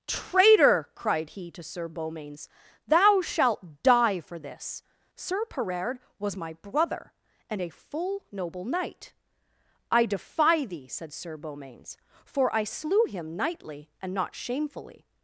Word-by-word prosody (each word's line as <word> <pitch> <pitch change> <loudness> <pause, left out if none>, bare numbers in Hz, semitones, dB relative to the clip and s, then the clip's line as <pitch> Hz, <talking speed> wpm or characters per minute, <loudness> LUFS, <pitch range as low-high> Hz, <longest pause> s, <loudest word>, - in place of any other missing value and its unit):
Traitor!" 430 +6 +6
cried 160 -8 -1
he 180 -4 -10
to 175 - -13
Sir 165 +1 -7
Beaumains, 160 -2 -8 0.4
"thou 385 +5 +7
shalt 195 - 0
die 240 -6 +6
for 170 0 -11
this! 145 -3 -9 0.3
Sir 390 +5 -3
Pereard 240 - -4 0.2
was 205 -1 -4
my 165 -3 -7
brother, 260 - -2 0.4
and 215 -4 -4
a 175 -2 -3
full 370 - -6
noble 180 -2 -6
knight." 355 +10 -5 0.8
"I 235 0 +6
defy 305 - +2
thee," 160 - -10
said 160 +1 -8
Sir 160 0 -8
Beaumains, 145 -4 -12 0.3
"for 270 -4 0
I 220 - +2
slew 370 - +1
him 165 - -8
knightly 155 - -5
and 185 0 -6
not 190 -2 -3
shamefully." 285 +4 -6
200 Hz, 140 wpm, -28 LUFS, -, 0.8 s, thou